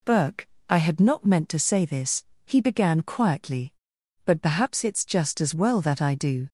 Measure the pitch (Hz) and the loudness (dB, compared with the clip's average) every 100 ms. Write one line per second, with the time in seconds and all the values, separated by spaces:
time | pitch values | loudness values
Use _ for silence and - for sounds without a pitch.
0 | - 226 139 - - - - 175 160 160 | 2 2 0 -4 -20 -20 0 2 2 4
1 | 208 302 208 180 151 160 - 196 170 135 | 2 4 2 2 0 -4 0 0 -2 -4
2 | 131 - _ - _ 269 254 214 185 160 | -4 -6 _ -20 _ 0 2 0 2 2
3 | - - 220 143 - 131 131 _ _ _ | -2 0 0 0 -4 -6 -6 _ _ _
4 | _ _ - 165 160 160 262 - 220 - | _ _ 0 2 2 0 -2 -2 -4 -4
5 | - 190 147 - 147 160 214 233 151 143 | -2 0 0 -2 -4 0 0 2 0 0
6 | 143 139 147 131 135 | -2 0 -2 -4 -4